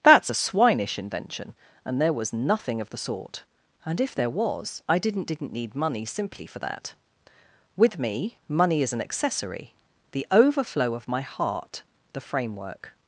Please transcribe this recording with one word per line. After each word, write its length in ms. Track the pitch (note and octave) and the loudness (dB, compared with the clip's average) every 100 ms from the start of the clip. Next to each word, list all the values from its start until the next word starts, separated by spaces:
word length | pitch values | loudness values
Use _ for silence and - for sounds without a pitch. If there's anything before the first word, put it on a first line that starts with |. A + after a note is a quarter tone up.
That's 280 | D4+ D4 - | 10 8 6
a 40 | |
swinish 640 | A#2 - F#3+ A#3+ C#3 G2+ - | -4 -2 4 6 6 0 -4
invention, 560 | G2 F#2 - - - - - _ - | -6 -6 -8 -12 -12 -14 -20 _ -4
and 140 | B2+ | 0
there 140 | D#3+ | 2
was 180 | C3+ A2+ | 2 -2
nothing 480 | A2+ C3+ G#3+ - A2+ | -2 0 0 0 -4
of 100 | G#2+ | -6
the 80 | - | -8
sort. 460 | - G2 - - - _ _ _ - | -6 -6 -8 -16 -20 _ _ _ -6
And 140 | F3 | -2
if 160 | C4 - | -2 0
there 140 | A#2+ | -2
was, 520 | D3+ A3 F2 - - - | 0 -2 -2 -8 -10 0
I 120 | F3 | 0
didn't 300 | G#3+ G3+ F3 | 2 -2 -4
didn't 260 | D#3 B2+ | -6 -6
need 240 | G#2+ A#2 B2+ | -6 -6 -2
money 280 | D#3 A2+ | -2 -2
simply 420 | A2 - G3+ - - | -6 -6 -8 -8 -14
for 120 | - | -8
that. 360 | - - - - _ _ _ - _ _ _ - | -8 -8 -14 -20 _ _ _ -20 _ _ _ 2
With 220 | A3+ F3+ | 2 4
me 360 | A#2+ G#2 G#3 _ - | -2 -2 -4 _ -4
money 340 | D3+ F3+ D#3 | 2 4 4
is 100 | C3 | 2
an 100 | A#2 | -2
accessory, 680 | - - C#4 - F#2 F#2 - _ _ _ _ | -4 -4 -4 -4 -6 -8 -12 _ _ _ _
the 140 | C#3 - | -8 4
overflow 640 | G3 C#4 C#4+ B3 D3+ B2 A#2 | 6 6 4 -2 0 0 -2
of 120 | - | -4
my 120 | B2+ | -4
heart, 640 | C3+ - C#3 G2 - - - _ _ | -4 -4 -2 -2 -8 -16 -18 _ _
the 80 | C3+ | -12
framework. 760 | - C3+ A#2+ G2+ G2 - - _ | -4 -4 -4 -6 -10 -12 -16 _